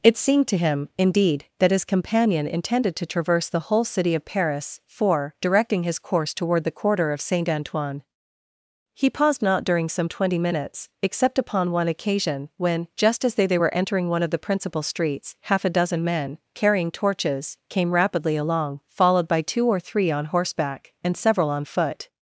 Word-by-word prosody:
It 230 Hz, 0 st, +8 dB
seemed 275 Hz, +3 st, +3 dB
to 195 Hz, -, +1 dB
him, 150 Hz, -4 st, 0 dB
indeed, 185 Hz, -5 st, +3 dB
that 185 Hz, 0 st, +5 dB
his 195 Hz, -2 st, +2 dB
companion 195 Hz, -4 st, +1 dB
intended 200 Hz, +3 st, -1 dB
to 175 Hz, -, -3 dB
traverse 170 Hz, 0 st, 0 dB
the 170 Hz, +1 st, -3 dB
whole 220 Hz, +2 st, +3 dB
city 180 Hz, -7 st, 0 dB
of 155 Hz, -, -4 dB
Paris; 155 Hz, -7 st, -3 dB
for, 155 Hz, -9 st, 0 dB
directing 200 Hz, +1 st, +2 dB
his 170 Hz, -1 st, -2 dB
course 160 Hz, -4 st, -1 dB
toward 170 Hz, -1 st, 0 dB
the 165 Hz, -1 st, -4 dB
quarter 195 Hz, -7 st, +1 dB
of 145 Hz, -1 st, -4 dB
Saint 175 Hz, -2 st, -1 dB
Antoine, 150 Hz, -2 st, -3 dB, 0.9 s
he 270 Hz, -1 st, +1 dB
paused 295 Hz, -3 st, +2 dB
not 190 Hz, -2 st, +2 dB
during 170 Hz, -2 st, +1 dB
some 170 Hz, 0 st, -2 dB
twenty 185 Hz, -1 st, -1 dB
minutes, 170 Hz, -4 st, -3 dB
except 255 Hz, +7 st, +1 dB
upon 190 Hz, -8 st, 0 dB
one 175 Hz, 0 st, 0 dB
occasion, 165 Hz, -5 st, -2 dB
when, 170 Hz, -2 st, -1 dB
just 225 Hz, +3 st, +3 dB
as 250 Hz, -3 st, +1 dB
they 200 Hz, -, +4 dB
they 185 Hz, -2 st, +2 dB
were 170 Hz, -1 st, +2 dB
entering 185 Hz, -1 st, 0 dB
one 170 Hz, 0 st, 0 dB
of 165 Hz, -, -1 dB
the 165 Hz, -2 st, -3 dB
principal 190 Hz, -5 st, -2 dB
streets, 150 Hz, -2 st, -3 dB
half 195 Hz, -1 st, 0 dB
a -, -, +4 dB
dozen 175 Hz, -1 st, 0 dB
men, 155 Hz, -4 st, -2 dB, 0.2 s
carrying 195 Hz, -5 st, +2 dB
torches, 170 Hz, -9 st, -2 dB
came 180 Hz, -3 st, 0 dB
rapidly 175 Hz, -3 st, +2 dB
along, 150 Hz, -2 st, -2 dB
followed 180 Hz, -2 st, +3 dB
by 165 Hz, -1 st, +2 dB
two 235 Hz, +9 st, -1 dB
or 200 Hz, -6 st, +2 dB
three 180 Hz, -2 st, 0 dB
on 145 Hz, +1 st, -3 dB
horseback, 155 Hz, -5 st, -2 dB
and 180 Hz, 0 st, -1 dB
several 190 Hz, -9 st, +2 dB
on 145 Hz, 0 st, -2 dB
foot. -, -, -3 dB
175 Hz, 185 wpm, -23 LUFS, 160-195 Hz, 0.9 s, It